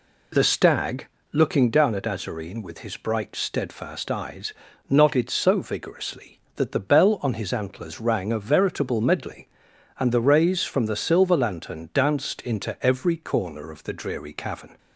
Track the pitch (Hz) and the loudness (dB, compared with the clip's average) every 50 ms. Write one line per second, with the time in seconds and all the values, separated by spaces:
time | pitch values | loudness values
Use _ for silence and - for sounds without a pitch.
0 | _ _ _ _ _ _ - 143 131 - - - - 170 151 104 73 76 113 135 | _ _ _ _ _ _ 2 2 2 2 2 4 4 4 4 4 0 -4 -6 -8
1 | - _ _ _ _ _ - 147 160 160 - 147 127 117 117 151 151 123 110 123 | -10 _ _ _ _ _ 2 2 2 4 4 2 2 4 4 4 2 4 0 -2
2 | - 113 101 92 - 98 85 80 80 85 98 117 101 87 82 - - 104 - - | -2 -4 -4 -4 -6 -8 -8 -8 -8 -8 -8 -8 -10 -10 -12 -12 -12 -12 -12 -8
3 | - 113 110 113 107 - - - - - - 123 98 85 - - - 78 76 - | -4 -2 -2 -2 -2 -6 -8 -8 -8 -4 -2 -4 -4 -4 -8 -12 -12 -12 -10 -12
4 | - - 123 104 87 65 - 98 101 - - - - - - _ _ _ 135 147 | -6 -4 -4 -4 -4 -8 -10 -10 -12 -12 -14 -14 -20 -20 -20 _ _ _ 4 6
5 | 151 151 - 131 113 - - - - 185 214 196 120 - 101 85 - - - - | 6 6 4 0 -2 -2 -6 0 2 2 2 2 -2 -4 -6 -6 -6 -12 -12 -10
6 | - - - - - - _ _ _ _ _ - 135 - - - 98 _ 143 151 | -12 -12 -12 -14 -18 -20 _ _ _ _ _ -4 -4 -2 -2 -6 2 _ 6 6
7 | 180 208 214 - - 135 110 110 107 90 127 110 101 95 - - 85 78 - - | 6 6 2 2 0 -2 -2 -2 -4 -4 -2 -4 -4 -6 -8 -10 -12 -12 -10 -2
8 | 110 117 113 101 92 107 117 110 101 107 143 175 196 185 - - 143 123 127 110 | 0 0 0 0 0 -2 -2 -2 0 2 2 4 4 0 0 -2 -2 0 0 0
9 | 110 139 185 151 - - - - - _ _ _ _ _ _ _ _ _ _ - | 2 2 2 0 -2 -12 -14 -14 -20 _ _ _ _ _ _ _ _ _ _ -2
10 | 131 123 117 120 113 135 143 156 165 175 190 175 - - - 139 117 107 107 - | 0 2 2 4 4 6 6 6 4 2 0 0 -4 -2 -2 -2 0 0 -2 -4
11 | - - 165 180 190 175 180 147 123 107 92 82 - - 90 80 82 82 _ 143 | 0 2 4 4 4 4 4 2 2 -2 -2 -6 -8 -10 -10 -10 -10 -2 _ 0
12 | 131 147 151 139 - - - - - 123 113 101 - 117 104 _ - 127 131 127 | 2 2 0 -2 -4 -8 -10 -8 -4 -4 -4 -2 -4 -6 -6 _ 0 0 0 2
13 | - 180 165 - _ - - 120 95 85 76 73 76 80 78 - _ - 101 87 | 0 -2 -2 -2 _ -2 -2 -2 -2 -4 -8 -10 -10 -10 -12 -10 _ -10 -8 -6
14 | - 101 87 76 76 76 76 - - 110 87 - - - - _ _ _ _ | -6 -6 -6 -6 -8 -10 -10 -8 -6 -6 -6 -6 -10 -20 -20 _ _ _ _